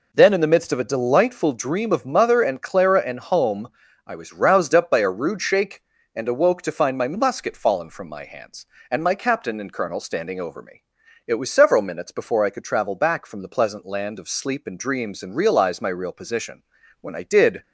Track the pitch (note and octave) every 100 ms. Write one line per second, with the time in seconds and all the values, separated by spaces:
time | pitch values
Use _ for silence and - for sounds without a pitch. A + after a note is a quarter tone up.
0 | _ B2+ F#3 F#3+ D#3 E3+ - B2+ A2+ C3+
1 | B2 D3 B3 - D#3+ A#2+ B2+ F3 A3 D#3+
2 | B2+ D#3+ A#3 A#3+ F3 C3 - F#3+ F#3+ F#3+
3 | B2+ B2 - F3+ A#2+ G2+ A#2+ _ _ _
4 | - F2 E2+ E2 C3+ F#3+ D3 E3 - B2
5 | G2+ F#2 D3 G#3 - G3 - - _ _
6 | _ A2 A2+ B2 F3 F3+ - - C#3+ C3
7 | B2+ F#3+ C4+ - A#2 - A#2 F#2+ E2 -
8 | E2+ D2 C#2+ C#2+ - - - _ - C3
9 | E3+ G3 B3 A3+ - G#2+ G2 - F2 F2
10 | - F2+ E2 F#2 E2+ D2+ A1 - _ _
11 | _ _ - A2+ C3 - D4 A#2+ G2 E2+
12 | - - - A2+ G2+ A2+ - A#2 G2+ F#2
13 | D#3 E3 - G#2 F#2 - A2 G#2 F#2 G2+
14 | G2+ G#2+ E2+ - C3+ C#3 - F2+ B2+ C3
15 | A2 F#2 F#2+ A2+ G#3+ C#3 F#2+ F2 G#2+ F2+
16 | F2+ - F#2 A#2 - B1+ _ _ _ _
17 | - D#2+ F#2 G#3 C#3 F#2+ _